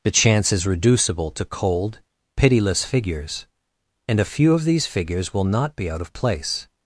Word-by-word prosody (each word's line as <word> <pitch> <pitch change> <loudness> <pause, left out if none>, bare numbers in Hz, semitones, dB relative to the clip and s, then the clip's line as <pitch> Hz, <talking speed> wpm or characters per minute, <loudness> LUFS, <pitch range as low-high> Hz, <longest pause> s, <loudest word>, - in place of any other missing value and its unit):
The 110 - +1
chance 105 -4 +5
is 100 -4 0
reducible 95 -4 +2
to - - -6
cold, 100 +3 -3 0.4
pitiless 115 -9 +3
figures, 85 - -4 0.6
and 110 - +1
a 105 - +2
few 155 +2 +3
of 165 -1 +1
these 165 -2 +1
figures 90 -1 -4
will 100 - -1
not 115 +11 -1
be 90 -6 -6
out 80 +1 -7
of 85 -1 -11
place. - - -3
100 Hz, 175 wpm, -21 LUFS, 90-120 Hz, 0.6 s, chance